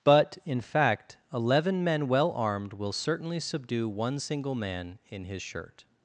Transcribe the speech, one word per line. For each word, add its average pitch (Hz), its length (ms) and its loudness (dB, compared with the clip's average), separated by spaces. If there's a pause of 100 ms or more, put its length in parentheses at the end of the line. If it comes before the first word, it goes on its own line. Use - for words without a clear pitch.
But, 147 420 6
in 127 160 -2
fact, 127 560 0 (140)
eleven 151 520 2
men 151 240 0
well 135 240 2
armed 101 420 -2
will 101 200 -6
certainly 165 460 -4
subdue 120 480 -4
one 113 320 -2
single 139 380 -6
man 92 440 -6 (100)
in 98 160 -10
his 95 180 -8
shirt. - 460 -14 (180)